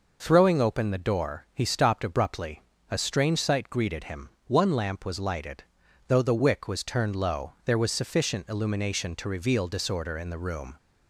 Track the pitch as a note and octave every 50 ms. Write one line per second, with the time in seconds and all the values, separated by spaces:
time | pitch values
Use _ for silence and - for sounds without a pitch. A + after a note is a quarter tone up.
0 | _ _ _ _ - - D#3+ F3 F#3 F#3+ E3+ D3 A#2+ A2 - - A2 G#2 F#2+ F2+
1 | E2+ A2+ G#2 F2+ D#2+ C#2+ D2 - - _ _ - B2 - - - C#3+ A#2+ A2 _
2 | - F#2+ - B2+ G2+ F2+ - - F2 D#2 D2+ - _ _ _ _ _ _ - -
3 | - - - C#3+ C3+ D#3 E3 D#3 - - C#3+ C3+ A#2 - - B2 A2+ G2 D#2+ D#2
4 | - - E2+ C#2+ C#2+ - _ _ _ - A#2 D3+ G3 G3 D#3 A#2+ G#2 G2 F#2+ -
5 | - G2+ F2 G2 G2 F#2+ F#2 D#2+ D2 C#2+ C#2+ - - _ _ _ _ _ _ _
6 | _ _ C3 B2+ B2 C3 A#2 A#2 C3 C#3+ - - - - G2 - - - - B2+
7 | A2+ G#2 G2 F#2+ F#2+ F2+ D#2+ C#2+ C#2 - - _ _ - A#2+ A2+ A#2 A2 - -
8 | - - - E3+ D3 - - G2+ - - G#2+ G#2 A2 G#2+ G#2 G2+ G#2 G2+ G2 -
9 | - F2+ E2 - - G#2 G2 F2+ E2+ B2+ C3 A2 F#2 F2 G2 F#2 - - G2 F2
10 | D#2+ E2 D#2+ D#2 E2+ F2 E2+ E2 F2 F2+ E2+ D2+ C#2 C2 C2+ _ _ _ _ _
11 | _